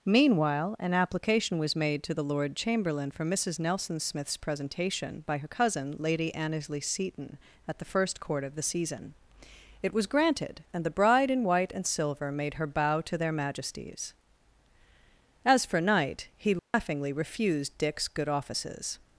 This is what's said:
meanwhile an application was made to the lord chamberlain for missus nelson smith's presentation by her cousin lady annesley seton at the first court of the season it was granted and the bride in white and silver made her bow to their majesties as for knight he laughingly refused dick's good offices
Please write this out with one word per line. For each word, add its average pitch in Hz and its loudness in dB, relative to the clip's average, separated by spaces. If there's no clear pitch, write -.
meanwhile 190 4
an 180 0
application 185 2
was 156 0
made 151 2
to 156 -2
the 147 -2
lord 143 0
chamberlain 165 0
for 156 -4
missus 175 -2
nelson 170 -2
smith's - -4
presentation 147 -4
by 147 -2
her 143 -8
cousin 151 0
lady 160 0
annesley 156 -4
seton 147 -6
at - -8
the - -10
first 190 0
court 143 -4
of 139 -8
the 151 -6
season 156 -4
it 190 -2
was 208 2
granted 294 2
and 170 -2
the 160 0
bride 247 6
in 262 2
white 180 2
and 185 -4
silver 147 -2
made 147 -2
her 156 -2
bow 151 2
to 170 -4
their 160 0
majesties - -6
as 254 8
for 175 0
knight 170 2
he 202 2
laughingly 143 -2
refused 156 0
dick's - -2
good 147 -4
offices - -4